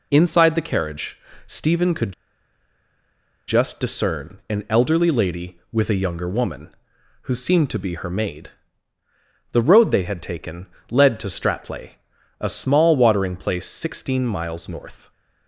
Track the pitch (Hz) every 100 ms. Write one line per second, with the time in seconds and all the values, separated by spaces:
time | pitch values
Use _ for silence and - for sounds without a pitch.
0 | _ 143 170 170 165 156 160 107 78 76
1 | - - - - - - 156 170 180 160
2 | 104 - _ _ _ _ _ _ _ _
3 | _ _ _ _ - 110 131 - - -
4 | 101 80 69 - _ 104 - 110 127 165
5 | 175 131 95 85 90 - _ 110 107 98
6 | 92 85 87 104 113 67 76 _ _ _
7 | _ _ - 123 - 180 143 104 95 87
8 | 90 92 107 76 85 _ _ _ _ _
9 | _ _ _ _ _ 120 117 208 185 110
10 | 87 92 - 85 82 85 92 - _ 123
11 | 139 110 101 - 110 87 - 69 58 _
12 | _ _ _ _ 101 - - 143 165 147
13 | 120 101 95 92 - 90 - - 160 -
14 | - 131 123 92 85 85 - 82 76 -
15 | _ _ _ _